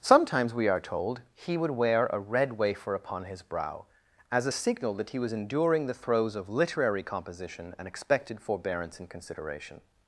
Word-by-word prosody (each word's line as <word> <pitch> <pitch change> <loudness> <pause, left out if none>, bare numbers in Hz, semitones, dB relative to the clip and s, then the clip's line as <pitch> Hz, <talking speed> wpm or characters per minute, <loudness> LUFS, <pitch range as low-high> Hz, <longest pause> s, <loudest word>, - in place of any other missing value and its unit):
Sometimes, 260 - +7
we 115 -2 +2
are - - +4
told, 125 -1 -4
he 175 -1 -3
would 165 0 +1
wear 120 -4 +4
a 105 - -2
red 120 +6 +1
wafer 100 -2 0
upon 95 -1 -7
his 95 -1 -11
brow, - - -6 0.5
as 125 +2 +2
a - - +2
signal 225 - 0
that 110 - -5
he 130 - -5
was 120 -2 -2
enduring 150 +8 +2
the 125 - -3
throes 115 -4 +1
of 100 -1 -7
literary 145 - +2
composition 90 -2 -9
and - - -10
expected - - 0
forbearance 85 -2 -4
and - - -13
consideration. - - -10
115 Hz, 180 wpm, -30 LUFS, 100-135 Hz, 0.5 s, Sometimes